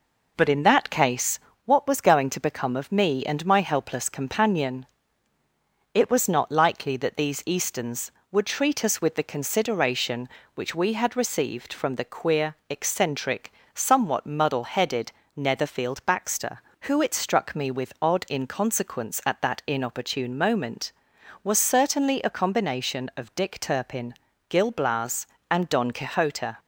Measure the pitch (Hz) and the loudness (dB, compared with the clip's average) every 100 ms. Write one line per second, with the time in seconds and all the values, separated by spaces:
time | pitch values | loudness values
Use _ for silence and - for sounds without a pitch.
0 | _ _ _ - 151 143 165 277 - - | _ _ _ 0 2 6 6 6 4 2
1 | 135 123 - - _ _ - 269 - 277 | 2 2 -4 -6 _ _ 2 2 4 2
2 | 190 151 135 143 151 - 131 123 - 202 | 6 6 4 -2 -4 -2 -4 -4 -2 2
3 | 190 131 - 151 170 196 - 143 - 127 | 2 0 -2 -2 2 2 2 -2 -2 -6
4 | - - 131 - 220 175 135 127 127 _ | -6 -6 -6 2 2 2 -2 -4 -14 _
5 | _ _ _ _ _ _ _ _ _ 202 | _ _ _ _ _ _ _ _ _ 2
6 | - 247 - 156 123 156 165 - 147 131 | 4 2 4 2 2 4 4 2 -6 -2
7 | 135 - 147 139 - 180 - - 120 120 | -2 -2 -2 -2 -4 -2 -2 -4 -6 -6
8 | - _ _ 196 208 - 285 285 220 - | -10 _ _ -2 0 0 0 0 -2 0
9 | 160 - - 147 135 220 220 196 131 123 | 0 0 -4 -6 -2 0 0 2 0 0
10 | - 120 123 - - - - 160 190 220 | -4 -6 -8 -16 -16 -8 -6 -2 -2 0
11 | 240 247 233 - 127 117 - - 143 127 | -2 0 -2 -2 -2 -4 -12 -6 -4 -4
12 | 127 - 165 156 156 - _ 147 - - | -8 -4 0 2 0 -6 _ -6 -4 0
13 | 175 139 - 123 - _ _ - - 262 | 0 0 -4 -6 -8 _ _ -8 2 4
14 | 196 127 - 151 151 127 123 - 180 120 | 4 -2 -2 0 2 2 -2 0 0 0
15 | 113 _ _ - 139 131 147 - 123 131 | -4 _ _ -4 -2 0 -2 -2 -4 -2
16 | - 120 - - - - _ _ - 190 | -2 -2 -2 -6 -6 -10 _ _ -2 0
17 | 196 - - 160 - 156 135 127 127 - | 0 -2 0 0 0 -6 -4 -4 -6 -2
18 | 160 180 - 143 131 - 214 - - - | 0 0 -2 -6 -4 -2 -2 -2 -4 -6
19 | 110 - - - 131 - - 139 123 - | -6 -4 -4 -2 -4 -4 -4 -4 -4 -6
20 | 120 - 123 127 190 226 131 - - _ | -6 -4 -4 0 0 0 -4 -8 -12 _
21 | _ _ - - 190 208 - 254 285 294 | _ _ -20 -10 -2 0 4 4 4 2
22 | 277 269 - - 185 196 185 127 127 131 | 0 0 -2 0 0 0 -2 -2 -4 -6
23 | 127 - 113 - 190 - - 139 123 131 | -6 -10 -10 -4 -4 -4 -2 -2 -2 -8
24 | 120 - _ _ _ 170 226 233 131 117 | -10 -14 _ _ _ 2 2 0 0 0
25 | 120 - - _ _ 175 175 139 120 - | -2 -6 -10 _ _ 0 2 2 0 -4
26 | 131 - 156 - 120 110 | -4 0 0 -2 -8 -8